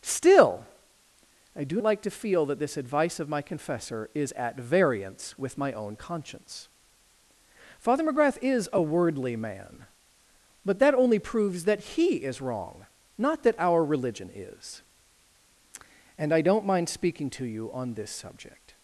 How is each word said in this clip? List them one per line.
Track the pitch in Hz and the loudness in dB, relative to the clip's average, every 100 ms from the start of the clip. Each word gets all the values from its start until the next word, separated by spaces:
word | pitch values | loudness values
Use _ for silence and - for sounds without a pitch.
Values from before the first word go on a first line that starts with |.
Still, | - - 339 381 147 90 - - _ _ _ _ _ _ _ | -4 4 8 10 8 4 -14 -20 _ _ _ _ _ _ _
I | - | -10
do | 143 185 | -6 -2
like | 214 208 | 0 0
to | 208 | -4
feel | - 220 180 143 | -6 0 2 2
that | 143 | -2
this | 147 151 | -4 -6
advice | 123 143 170 - | -4 0 0 -2
of | 151 | -6
my | 147 | -6
confessor | 143 156 - 123 - 113 107 | -6 -10 -8 -8 -6 -8 -6
is | 151 139 | -4 -4
at | - 120 127 | -4 -6 -8
variance | 120 175 165 110 95 95 - - | 0 4 4 2 -6 -12 -16 -10
with | 131 - | -10 -6
my | 139 | -6
own | 107 104 | -6 -10
conscience. | 107 - 170 - - - - - _ _ _ _ _ _ _ _ _ - - | -12 -10 -10 -10 -20 -18 -20 -20 _ _ _ _ _ _ _ _ _ -20 -4
Father | - 269 | 0 2
McGrath | 311 285 294 - | 2 2 2 2
is | 262 254 185 | 0 0 0
a | 202 | 0
wordly | 156 165 170 143 127 113 | 2 2 2 0 -4 -4
man; | 110 95 95 - - _ _ _ _ _ _ _ | -6 -8 -16 -20 -20 _ _ _ _ _ _ _
but | 190 196 | -4 4
that | 277 | 4
only | 262 254 214 | 6 4 4
proves | - 226 202 180 | 2 0 0 0
that | 170 208 | 0 -2
he | - - 339 240 | -2 0 2 2
is | 135 120 | -4 -6
wrong, | 131 110 85 - - _ _ - | -6 -6 -8 -14 -20 _ _ -4
not | 269 311 | -2 2
that | 233 220 | 2 2
our | 175 170 | 2 4
religion | 151 151 123 104 92 | 4 0 -2 -6 -14
is | 101 98 - - - _ _ _ _ _ _ _ _ _ - - - _ - | -12 -14 -16 -18 -20 _ _ _ _ _ _ _ _ _ -20 -20 -20 _ -6
and | 151 | 2
I | 160 | 4
don't | 160 214 | 4 2
mind | 196 185 170 | 2 0 -2
speaking | - 180 - 143 | -2 -4 -2 -8
to | - | -6
you | 123 110 110 | -8 -6 -8
on | 127 127 | -8 -8
this | 110 104 | -8 -10
subject. | - 151 - - - - _ | -12 -16 -18 -20 -20 -20 _